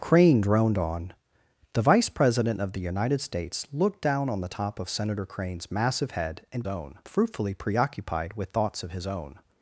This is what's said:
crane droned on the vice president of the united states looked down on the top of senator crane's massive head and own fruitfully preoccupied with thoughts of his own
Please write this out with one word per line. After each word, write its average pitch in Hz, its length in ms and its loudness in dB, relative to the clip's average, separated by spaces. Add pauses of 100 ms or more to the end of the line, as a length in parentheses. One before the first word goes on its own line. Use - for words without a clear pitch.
crane 170 400 8
droned 107 360 4
on 85 360 -4 (600)
the 117 80 2
vice 165 280 6
president 117 500 2
of 98 140 -4
the 95 80 -6
united 104 400 -2
states - 500 -6
looked 175 300 -2
down 139 280 0
on 101 120 -2
the 90 80 -6
top 104 320 -6
of 92 100 -8
senator 104 380 -4
crane's 90 440 -8
massive 123 400 -2
head 82 400 -6
and 120 160 -6
own 80 360 -8
fruitfully 127 520 -2
preoccupied 101 800 -2
with 101 160 -6
thoughts 107 320 -2
of 87 80 -10
his 90 160 -8
own 90 320 -8 (240)